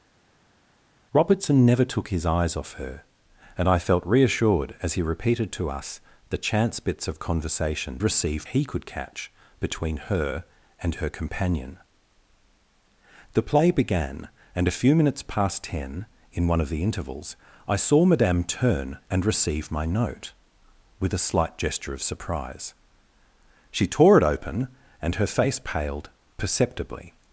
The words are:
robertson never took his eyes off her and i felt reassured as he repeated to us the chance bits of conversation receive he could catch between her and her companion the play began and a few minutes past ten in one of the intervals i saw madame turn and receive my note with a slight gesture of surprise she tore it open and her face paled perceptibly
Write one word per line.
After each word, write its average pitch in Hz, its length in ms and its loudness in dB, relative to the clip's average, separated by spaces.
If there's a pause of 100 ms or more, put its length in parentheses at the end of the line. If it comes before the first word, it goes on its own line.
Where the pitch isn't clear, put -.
(1120)
robertson 147 540 6
never 120 180 6
took - 240 -2
his 85 180 -2
eyes 85 300 2
off - 180 -8
her 67 280 -10 (560)
and 90 100 2
i 92 100 6
felt 90 280 2
reassured 107 760 2
as 87 120 -4
he 92 80 -2
repeated 107 500 -2
to 85 160 -4
us 71 320 -8 (300)
the 92 80 -2
chance 110 400 0
bits - 300 -4
of 78 100 -8
conversation 78 840 -4
receive 78 500 -2
he 139 100 0
could - 220 -6
catch - 480 -12 (260)
between 80 380 -4
her 76 480 -2 (380)
and 85 120 0
her 76 140 -4
companion 82 720 -4 (1500)
the 113 100 2
play 160 280 4
began 78 580 -2 (260)
and 87 120 2
a 92 100 0
few 135 180 4
minutes 151 280 2
past - 400 -2
ten 73 420 -8 (280)
in 87 140 0
one 85 140 2
of 71 80 -2
the 78 140 -2
intervals 78 540 -6 (300)
i 101 80 0
saw 147 300 4
madame 107 380 4
turn 71 560 -2 (100)
and 92 160 0
receive 78 460 -2
my 78 160 -2
note 98 460 -4 (640)
with 95 160 0
a 90 40 -4
slight - 380 -2
gesture - 380 -6
of - 80 -10
surprise - 720 -8 (960)
she 101 160 0
tore 175 320 6
it 92 60 6
open 78 440 -2 (320)
and 90 140 -2
her 101 120 0
face - 360 0
paled 73 480 -6 (260)
perceptibly - 800 -4 (180)